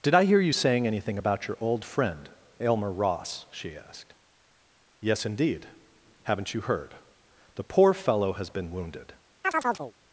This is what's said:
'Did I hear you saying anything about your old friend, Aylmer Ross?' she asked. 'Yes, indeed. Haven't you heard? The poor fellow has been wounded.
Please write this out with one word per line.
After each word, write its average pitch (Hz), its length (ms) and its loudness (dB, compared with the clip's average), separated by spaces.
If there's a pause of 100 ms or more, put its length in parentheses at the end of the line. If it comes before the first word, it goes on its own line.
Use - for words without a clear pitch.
'Did 147 120 4
I 180 100 8
hear 202 140 6
you 170 140 2
saying 123 360 2
anything 107 320 -2
about 101 300 0
your 104 120 -6
old 113 240 -2
friend, 85 460 -4 (320)
Aylmer 107 320 0
Ross?' 92 560 -2
she 80 260 -12
asked. - 380 -20 (880)
'Yes, 107 240 0
indeed. 107 420 -2 (560)
Haven't 98 300 -2
you 113 80 -4
heard? 85 340 -4 (600)
The 123 80 -8
poor 190 320 6
fellow 104 380 0
has 90 180 -6
been 87 240 -6
wounded. 85 420 -10 (1000)